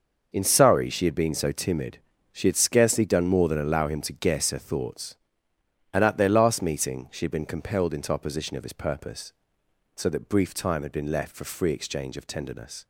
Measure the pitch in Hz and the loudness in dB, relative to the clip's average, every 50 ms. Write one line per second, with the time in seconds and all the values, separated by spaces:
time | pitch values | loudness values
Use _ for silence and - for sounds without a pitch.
0 | _ _ _ _ _ _ - 98 95 - - - 139 123 95 69 62 65 - - | _ _ _ _ _ _ -4 -2 0 2 6 8 8 8 8 4 2 -2 -2 0
1 | 92 85 69 - 82 80 76 - - 71 71 - - 98 90 78 65 - - - | 0 0 2 0 0 0 0 -2 -2 -4 -4 -2 -2 -2 -2 -2 -4 -6 -10 -16
2 | _ _ _ _ _ _ _ - - 95 87 - - - - 120 117 113 - - | _ _ _ _ _ _ _ 2 2 2 4 4 0 4 6 6 6 6 4 0
3 | 110 92 98 87 87 90 95 92 87 80 78 76 73 76 80 78 78 73 78 76 | 2 2 2 2 4 4 4 4 4 2 2 0 0 0 0 0 0 0 -2 -4
4 | 71 - 71 - - 90 78 69 - - - 67 - - 87 69 62 58 - - | -6 -8 -10 -2 0 0 0 2 -2 -4 -4 -6 -6 -6 -4 -4 -4 -6 -8 -12
5 | - - - _ _ _ _ _ _ _ _ _ _ _ _ _ _ _ - 98 | -14 -16 -16 _ _ _ _ _ _ _ _ _ _ _ _ _ _ _ 2 4
6 | 107 107 90 - 101 98 104 113 113 117 117 - 92 85 76 71 - 69 65 65 | 4 4 4 4 2 4 6 6 6 4 2 0 -2 -4 -2 -2 -4 -4 -6 -8
7 | 64 - - - 87 78 - 80 76 - - 80 - - 107 98 90 82 76 73 | -10 -14 -8 -6 -4 -4 -2 -4 -4 -4 -6 -8 -6 -4 -2 0 0 0 -2 -6
8 | 71 - 76 71 - 78 69 78 - - - 65 - - - - - 80 71 69 | -4 -4 -4 -4 -4 -6 -6 -6 -6 -6 -8 -8 -10 -10 -12 -6 -4 -4 -4 -4
9 | - - - - - - _ _ _ _ _ _ _ _ _ _ _ _ _ - | -8 -14 -12 -12 -16 -18 _ _ _ _ _ _ _ _ _ _ _ _ _ -4
10 | - 92 76 69 55 _ - 101 92 - - - - 95 82 76 71 71 - 78 | -4 -2 -2 -2 -4 _ 2 2 2 2 -4 -6 -2 -2 -2 -2 -4 -6 -6 -6
11 | 73 73 76 73 71 - - - 73 - - - 95 85 71 53 - - - 73 | -4 -2 -2 -4 -4 -6 -10 -12 -12 -12 -6 -2 -2 -2 -2 -2 -6 -8 -8 -8
12 | 67 65 64 71 - - - 80 71 65 62 - 57 - - - - | -8 -8 -10 -12 -14 -10 -10 -8 -8 -8 -10 -12 -14 -16 -16 -18 -16